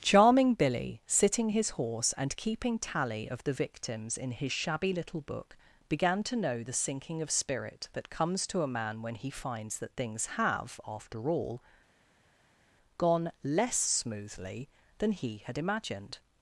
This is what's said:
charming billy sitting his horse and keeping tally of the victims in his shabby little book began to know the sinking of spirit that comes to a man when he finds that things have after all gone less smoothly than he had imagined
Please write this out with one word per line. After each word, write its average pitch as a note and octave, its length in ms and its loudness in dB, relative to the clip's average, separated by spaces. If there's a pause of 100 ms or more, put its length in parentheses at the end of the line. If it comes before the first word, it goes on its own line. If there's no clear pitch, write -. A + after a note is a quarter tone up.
charming A#3+ 540 10
billy B2+ 500 2
sitting A3 440 4
his G#3+ 240 0
horse A2+ 460 -2
and C3+ 200 -2
keeping A3+ 420 -2
tally A#2 500 -2
of - 140 -6
the C#3+ 100 0
victims A2+ 640 -4
in C3 140 -4
his B2+ 220 -4
shabby F3+ 420 -2
little E3 280 -4
book - 360 -10 (320)
began F3+ 320 2
to B3 140 -4
know C3 260 0
the B2 120 -6
sinking D#3 500 -4
of D3+ 80 -4
spirit - 640 -4
that - 180 -8
comes F3 340 0
to F#3 160 -2
a C#3+ 60 0
man A2+ 340 -4
when A#2 140 -4
he C3 160 -6
finds A2+ 480 -6
that - 160 -8
things A2+ 320 -4 (100)
have E3+ 500 -2
after A2 400 -8
all B2+ 360 -2 (1400)
gone E3+ 320 4 (120)
less F#3 340 0
smoothly G#2 920 -4 (300)
than G#3+ 140 2
he A2+ 340 -4
had B2 100 -6
imagined D3 600 -6 (240)